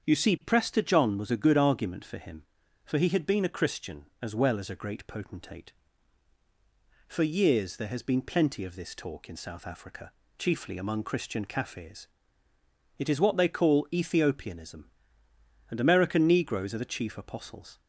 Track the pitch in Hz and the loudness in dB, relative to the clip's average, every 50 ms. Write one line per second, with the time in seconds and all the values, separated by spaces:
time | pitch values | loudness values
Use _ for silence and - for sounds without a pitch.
0 | _ - 151 - - 226 185 - _ - 226 233 - - - 226 - - 185 165 | _ 2 2 4 4 2 2 2 _ 2 2 2 2 2 -2 -2 0 4 4 6
1 | 131 110 101 101 104 - 120 104 101 156 147 143 143 143 135 - 110 92 90 95 | 6 4 2 -2 -2 -2 -2 4 4 6 6 6 6 4 2 2 -2 -6 -6 -10
2 | - - - 87 - 87 80 78 - _ _ _ _ _ _ _ _ - - 143 | -12 -12 -12 -12 -12 -12 -14 -16 -16 _ _ _ _ _ _ _ _ -4 0 0
3 | 170 175 165 190 147 - 202 208 190 170 - - 165 123 - - - - 80 73 | 2 2 0 0 0 0 0 0 0 -2 0 0 -2 -2 -2 -6 -12 -12 -14 -14
4 | 71 _ _ _ - 110 104 113 135 135 113 101 95 - 92 - - 104 104 - | -16 _ _ _ -8 -6 0 0 2 2 2 0 -4 -8 -10 -8 -8 -8 -8 -8
5 | - - - 110 98 - - 87 - - 85 80 - - _ _ _ _ _ _ | -12 -10 -10 -10 -10 -10 -12 -14 -14 -14 -16 -16 -16 -20 _ _ _ _ _ _
6 | _ _ _ _ _ _ _ _ _ _ _ _ _ _ _ _ _ _ _ _ | _ _ _ _ _ _ _ _ _ _ _ _ _ _ _ _ _ _ _ _
7 | _ _ - - 160 156 156 196 202 165 127 110 98 90 - - 110 101 120 120 | _ _ -2 0 0 0 2 2 4 4 4 4 2 -2 -6 -8 -8 -6 -6 -6
8 | - - 127 131 127 - - 175 160 139 - - 95 90 87 92 85 - - - | -2 0 0 0 0 0 0 2 2 2 0 -4 -8 -8 -8 -10 -12 -12 -12 -10
9 | - 92 78 71 - - 85 - - 90 85 85 - 90 82 - - - - - | -10 -10 -10 -10 -12 -14 -14 -12 -10 -12 -12 -10 -10 -12 -12 -12 -16 -18 -16 -16
10 | - - _ _ _ _ _ - - 185 165 - - - 95 90 95 104 110 107 | -18 -18 _ _ _ _ _ -4 -2 -2 -2 -2 -4 -10 -8 -6 -4 -4 -4 -4
11 | 107 - - 120 - - - 113 104 - - 135 127 - - - 85 80 98 - | -4 -4 -6 -6 -6 -6 -6 -6 -6 -4 -4 -6 -6 -6 -10 -16 -16 -16 -18 -20
12 | - _ _ _ _ _ _ _ _ _ _ _ _ _ _ _ _ _ _ _ | -20 _ _ _ _ _ _ _ _ _ _ _ _ _ _ _ _ _ _ _
13 | 143 147 147 131 180 214 - 175 180 170 - - 175 160 147 143 147 - - 175 | -2 0 2 2 2 2 4 2 0 0 2 2 4 4 4 4 2 0 -2 -4
14 | 165 - - 165 156 147 139 - - 107 87 85 82 - - 78 - _ _ _ | -2 0 2 2 4 2 2 0 -8 -12 -10 -10 -14 -14 -16 -18 -18 _ _ _
15 | _ _ _ _ _ _ _ _ _ _ _ _ _ _ 113 113 120 151 180 185 | _ _ _ _ _ _ _ _ _ _ _ _ _ _ -4 2 4 6 6 6
16 | 180 165 - 170 156 165 175 180 160 - 117 95 95 101 110 110 123 - - - | 4 4 4 4 6 6 6 4 4 0 -2 -4 -2 -4 -4 -6 -6 -6 -4 -6
17 | 120 107 - - - - - 110 - - - 87 - - - _ _ | -6 -6 -6 -10 -12 -12 -12 -12 -12 -14 -18 -18 -18 -20 -20 _ _